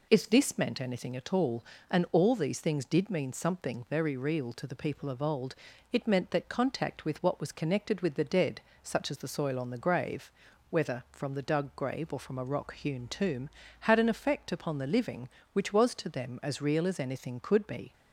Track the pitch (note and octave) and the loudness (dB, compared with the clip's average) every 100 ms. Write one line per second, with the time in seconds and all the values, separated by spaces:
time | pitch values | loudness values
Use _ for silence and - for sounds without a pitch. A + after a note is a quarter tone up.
0 | _ G#3+ - C4 C#4 - B2+ A#2 B2+ A#2+ | _ 4 8 4 4 -2 -4 -2 -6 -6
1 | B2+ B2+ - F#3+ D3 A#2 - - _ F#3 | -6 -8 -2 0 0 -2 -8 -20 _ 0
2 | F3 E3 G3 B3 C#3 - E3+ D3 - D#3 | 4 6 6 4 0 0 0 -2 2 2
3 | G3 E3+ C3+ - E3+ F#3 C#3 A#2 B2 D3+ | 2 -4 -4 -2 -2 -2 -6 -6 -4 -2
4 | D#3+ B2+ C#3 D#3+ A#2+ A#2 C#3 C3+ D#3+ - | 0 -2 0 -2 -2 -8 -10 -4 -4 -4
5 | C#3+ B2+ D3+ D3 C3 - - - _ A#3+ | -6 -2 -2 -2 -6 -10 -20 -20 _ -2
6 | - F#3 - F3 - - C4 - C#3+ - | 4 2 4 -2 -2 0 0 0 -4 -2
7 | D#3 D3 F3+ - D#3 - D#3+ G3+ - G3+ | -6 0 0 0 -8 -4 0 0 0 0
8 | F3 C#3+ D3+ F#3 D3+ - _ - - - | 0 0 2 2 2 -2 _ -20 -4 -4
9 | - C#3+ C3 - C#3+ B2+ B2 B2 F3+ E3+ | -2 -8 -6 -2 -2 -2 -4 -2 2 2
10 | - - - _ - - _ E3+ C#3+ B2+ | 0 -6 -10 _ -20 -20 _ 0 2 -2
11 | - - C#3+ C#3 C3 D3 C#3+ - C3 C3+ | -6 -8 -4 -4 0 0 0 -2 -2 -2
12 | E3 C#3 - C3 B2+ C#3+ - - D3 C3 | -4 -6 -6 -6 -2 -2 -4 -6 -4 -4
13 | A#2+ - G3 B2+ C3+ - - - - A3 | -8 -2 -2 -2 -6 -12 -20 -4 4 6
14 | A3+ G#3+ - D4 - F3 - D3 C3+ G#3+ | 6 2 0 -2 -4 -6 -4 -4 0 0
15 | G#3+ - B2+ - _ G3 - G3+ A#3+ - | 0 -8 -12 -16 _ -4 2 4 4 2
16 | F3 C#3+ B2 A#2+ D3 - C#3+ D3+ F3+ F#3 | -8 -6 -8 -6 -6 -2 2 2 0 -2
17 | C3 C3 C3 B2 - G#3 G#3 B2+ G2 _ | -4 -6 -8 -10 2 2 2 -10 -12 _
18 | _ | _